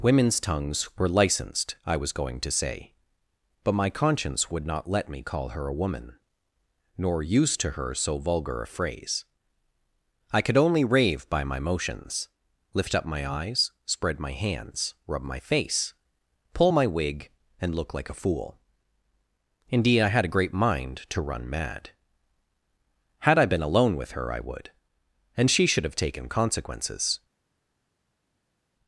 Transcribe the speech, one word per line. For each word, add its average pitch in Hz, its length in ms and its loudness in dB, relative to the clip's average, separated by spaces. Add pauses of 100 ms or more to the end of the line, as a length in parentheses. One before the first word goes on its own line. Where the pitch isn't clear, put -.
Women's 123 380 6
tongues 73 580 -2
were 92 100 2
licensed, 92 680 2 (100)
I 85 100 0
was 71 160 -2
going 64 280 -4
to 71 100 -6
say; - 440 -4 (680)
but 101 120 2
my 98 160 2
conscience - 580 0
would 80 160 -4
not 80 240 -4
let 98 180 0
me 69 140 -10
call 65 280 -6
her 69 180 -6
a 69 80 -4
woman; 71 420 -4 (800)
nor 87 240 0
use 110 360 2
to 87 140 -2
her 65 220 -6
so 76 240 -2
vulgar 71 460 -2
a 57 40 -10
phrase. - 580 -6 (1040)
I 110 100 2
could 117 160 2
only 160 260 6
rave 113 460 4
by 76 140 0
my 67 160 -4
motions, - 680 -4 (440)
lift - 220 0
up - 100 0
my 76 240 -4
eyes, 104 440 -2 (120)
spread 78 340 -2
my 69 120 -6
hands, 73 640 -6 (100)
rub 73 160 -4
my 65 180 -8
face, - 540 -2 (640)
pull 175 160 6
my 147 160 4
wig, 76 440 -2 (300)
and 87 160 -2
look 80 180 -4
like 69 140 -6
a - 120 -12
fool. 78 380 -2 (1120)
Indeed, 120 320 6
I 104 80 4
had 110 160 2
a 85 120 -2
great 92 180 2
mind 78 560 0
to - 100 -2
run 62 300 -6
mad. 71 400 -6 (1400)
Had 151 100 6
I 147 60 6
been 87 220 2
alone 98 320 4
with 65 140 -8
her, 60 200 -6
I 60 80 -4
would; 62 300 -10 (680)
and 127 140 4
she 185 160 4
should 90 180 0
have 78 220 -4
taken 64 240 -8
consequences. - 880 -4 (1700)